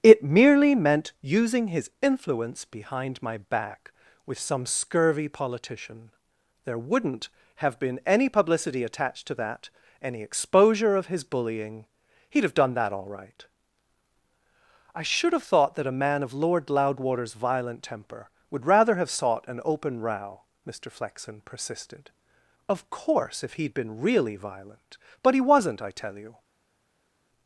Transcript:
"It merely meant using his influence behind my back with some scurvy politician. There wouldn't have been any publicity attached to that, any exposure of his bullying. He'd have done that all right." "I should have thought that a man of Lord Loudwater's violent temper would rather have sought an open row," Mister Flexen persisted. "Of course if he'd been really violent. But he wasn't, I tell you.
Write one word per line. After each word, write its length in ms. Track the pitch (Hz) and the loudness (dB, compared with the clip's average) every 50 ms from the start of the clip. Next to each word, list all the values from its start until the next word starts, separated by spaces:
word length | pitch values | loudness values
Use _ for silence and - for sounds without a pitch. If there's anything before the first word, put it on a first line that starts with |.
| - | 12
"It 200 | 220 220 - 143 | 12 10 10 8
merely 500 | 139 151 202 254 285 285 285 294 285 277 | 4 6 8 8 8 8 6 6 4 4
meant 380 | 233 156 143 147 151 156 - _ _ | 4 4 4 4 4 0 -6 _ _
using 460 | - 135 156 220 233 226 240 247 233 | -6 0 0 0 2 2 0 -2 -2
his 240 | 202 170 156 - - _ _ | -2 -4 -4 -6 -6 _ _
influence 640 | - 277 269 254 - - 135 117 117 117 - - - | 0 0 0 0 -2 -4 -4 -2 -4 -6 -8 -12 -16
behind 560 | _ - 110 101 - 139 127 131 131 127 - | _ -16 -16 -12 -8 -8 -6 -6 -6 -8 -8
my 160 | - 117 113 | -8 -8 -8
back 540 | 107 101 _ - 110 107 104 101 _ _ - _ _ _ _ _ _ _ | -8 -6 _ -4 -4 -4 -6 -14 _ _ -20 _ _ _ _ _ _ _
with 140 | - 131 - | -10 -10 -10
some 260 | - - 143 131 127 | -4 -4 -4 -4 -4
scurvy 600 | - - - - _ - 170 165 160 151 151 151 | -4 -4 -4 -4 _ 0 2 2 2 2 0 -4
politician. 840 | 143 - - 143 127 123 117 - - 123 - - - 110 113 113 110 _ _ _ _ _ _ _ _ _ _ _ | -8 -6 -8 -6 -6 -6 -8 -10 -14 -14 -14 -14 -18 -18 -20 -20 -20 _ _ _ _ _ _ _ _ _ _ _
There 120 | 135 120 | -8 -8
wouldn't 520 | 117 117 139 220 262 220 151 127 107 - - _ _ _ _ _ | -8 -4 -2 -2 0 0 -2 -6 -6 -10 -14 _ _ _ _ _
have 220 | - 151 143 - _ | -4 -4 -4 -2 _
been 200 | 139 127 127 131 _ | -4 -4 -4 -4 _
any 240 | - 196 226 269 | 0 2 2 2
publicity 560 | 254 - 214 190 156 165 156 - 165 131 127 120 | 2 2 0 2 2 0 -2 -2 -6 -4 -4 -6
attached 440 | 113 - - 143 127 - - - | -6 -4 -4 -4 -4 -4 -10 -12
to 80 | - - | -10 -8
that, 340 | - 113 107 120 - - - _ _ _ _ _ _ | -6 -6 -6 -8 -10 -16 -20 _ _ _ _ _ _
any 220 | - 131 123 110 107 | -10 -10 -8 -8 -12
exposure 720 | - - - - _ - 185 202 220 220 202 226 214 196 | -8 -8 -8 -4 _ 6 8 8 8 4 2 0 0 0
of 100 | 196 175 | 0 -2
his 180 | - 185 170 135 | -4 -8 -8 -6
bullying. 600 | _ 139 127 120 113 113 110 107 107 110 110 110 _ _ _ _ _ _ _ _ _ | _ -4 -4 -4 -4 -6 -6 -8 -10 -12 -16 -18 _ _ _ _ _ _ _ _ _
He'd 140 | - 294 220 | 0 2 2
have 120 | 160 - | 4 4
done 180 | 160 139 131 123 | 4 4 4 4
that 180 | 120 113 101 | 0 -2 -2
all 140 | 101 98 95 | -2 -6 -8
right." 400 | 101 101 98 98 - _ - - _ _ _ _ _ _ _ _ _ _ _ _ _ _ _ _ _ _ _ _ _ _ _ _ _ _ _ _ _ _ | -10 -14 -14 -16 -20 _ -20 -20 _ _ _ _ _ _ _ _ _ _ _ _ _ _ _ _ _ _ _ _ _ _ _ _ _ _ _ _ _ _
"I 80 | 165 160 | -8 -4
should 300 | - - - - 339 339 | -4 -2 0 0 0 0
have 100 | 277 - | 0 0
thought 320 | - 196 160 143 - - | 2 4 4 4 2 0
that 100 | - 143 | -6 -6
a 60 | 135 | -4
man 320 | 131 131 139 143 143 143 143 | -2 0 0 0 0 0 -4
of 100 | 120 127 | -6 -4
Lord 380 | 139 156 170 180 170 139 - | -2 0 0 0 0 -2 0
Loudwater's 600 | 143 139 139 139 139 135 131 131 127 123 120 110 - | 0 2 2 2 0 -2 -2 -4 -2 -4 -4 -8 -8
violent 500 | 104 120 123 131 127 123 120 117 117 - | -4 -2 -2 -2 -2 -4 -6 -10 -12 -14
temper 480 | - 120 110 104 _ 117 113 107 _ _ _ _ _ | -14 -14 -14 -14 _ -18 -20 -20 _ _ _ _ _
would 160 | - 135 117 | -10 -4 4
rather 300 | 156 190 214 226 240 208 | 6 6 6 6 4 2
have 160 | 180 175 - | 0 -2 -4
sought 360 | - - 147 123 113 - - | -4 -2 0 0 0 -2 -4
an 140 | - 123 120 - | -10 -12 -6 -4
open 380 | 160 156 151 - 147 127 117 | -4 -4 -2 -4 -8 -6 -4
row," 400 | 110 113 107 98 101 101 95 - _ _ _ _ _ | -4 -4 -4 -6 -8 -12 -16 -20 _ _ _ _ _
Mister 240 | - 110 - - - | -16 -16 -16 -18 -18
Flexen 520 | - - 120 101 _ - - - 107 104 | -10 -10 -10 -10 _ -16 -16 -16 -16 -18
persisted. 680 | _ - - - - - 117 - - - - - _ - _ _ _ _ _ _ _ _ _ _ _ | _ -18 -14 -12 -10 -10 -10 -12 -14 -18 -20 -20 _ -20 _ _ _ _ _ _ _ _ _ _ _
"Of 220 | - 196 175 - _ | -6 -6 -6 -6 _
course 540 | - - - - 311 233 - - - - - | -16 -8 -2 0 0 0 0 -4 -8 -12 -12
if 100 | - - | -10 -8
he'd 220 | - 156 131 _ | -8 -8 -6 _
been 260 | 135 117 110 110 110 | -6 -6 -6 -8 -4
really 340 | 135 208 254 208 135 110 104 | -2 2 2 2 0 0 -6
violent. 600 | 95 101 104 95 98 98 101 - _ _ _ - - _ - - _ | -8 -12 -12 -12 -14 -18 -20 -20 _ _ _ -20 -20 _ -20 -20 _
But 140 | - 262 254 | 0 2 2
he 60 | 269 | 2
wasn't, 380 | 254 262 294 277 202 160 110 - | 4 4 4 4 4 0 -6 -6
I 120 | 113 98 | -10 -12
tell 260 | - - - 104 98 | -10 -10 -12 -12 -12
you. 200 | 101 104 110 113 _ _ _ _ _ _ _ _ _ _ _ _ _ _ _ _ _ _ _ _ _ _ | -14 -18 -20 -20 _ _ _ _ _ _ _ _ _ _ _ _ _ _ _ _ _ _ _ _ _ _